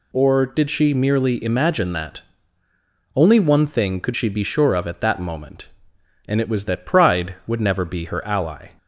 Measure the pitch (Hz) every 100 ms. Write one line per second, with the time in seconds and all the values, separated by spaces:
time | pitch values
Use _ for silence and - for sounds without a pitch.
0 | _ 131 135 135 131 - 147 - 151 135
1 | 135 139 131 123 113 120 156 156 90 85
2 | 78 - _ _ _ _ _ _ _ _
3 | _ - 175 226 160 147 147 - 98 92
4 | - 120 110 101 98 - 143 90 87 85
5 | 110 - 90 80 76 - - - - _
6 | _ _ - 110 110 107 101 92 - 180
7 | 160 90 90 92 - 117 104 92 85 87
8 | 82 87 104 101 82 73 - _